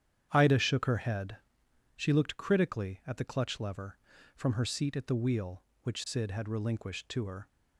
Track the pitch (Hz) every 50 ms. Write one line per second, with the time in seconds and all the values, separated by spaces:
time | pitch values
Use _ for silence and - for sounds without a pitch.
0 | _ _ _ _ _ _ - 143 147 143 139 120 - - 139 127 - - 123 104
1 | - 123 110 98 98 101 110 - _ _ _ _ _ _ _ _ _ _ _ -
2 | - - 143 151 147 - - - - - 202 185 185 - - 113 101 95 95 -
3 | _ - 117 - - - - 135 120 - - - 110 101 95 - 98 98 - _
4 | _ _ - - - - _ - - 135 110 127 120 - - - 147 143 - 143
5 | - - 131 113 117 127 123 110 98 90 90 90 _ _ _ _ _ 123 113 -
6 | - - - 127 113 101 95 110 110 104 110 110 104 117 117 110 - 98 90 -
7 | - _ - 131 110 98 92 98 110 _ _ _ _ _ _